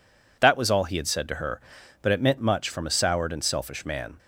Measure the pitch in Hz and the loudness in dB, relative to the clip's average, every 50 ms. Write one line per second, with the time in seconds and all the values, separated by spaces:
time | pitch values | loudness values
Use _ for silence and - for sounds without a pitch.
0 | _ _ _ _ _ _ _ _ - 131 - 131 120 101 104 98 92 85 95 80 | _ _ _ _ _ _ _ _ 6 6 6 6 2 2 2 2 2 0 -4 -4
1 | 76 - - - 71 71 71 - 80 71 57 - - - - - - - - _ | -4 -2 -4 -4 -4 -6 -6 -6 -6 -6 -6 -8 -12 -20 -20 -20 -20 -20 -20 _
2 | - 104 101 87 127 135 135 131 113 110 104 90 - - - 92 82 80 - - | 0 0 2 4 2 2 2 2 2 0 0 0 -2 -6 -6 -6 -4 -2 -2 0
3 | 101 90 87 87 82 82 82 76 - - - 73 67 - 71 - - 78 76 67 | 2 2 2 0 -2 -2 -4 -4 -4 -4 -4 -4 -6 -6 -12 -10 -8 -8 -6 -6
4 | 58 55 76 - _ | -8 -10 -14 -18 _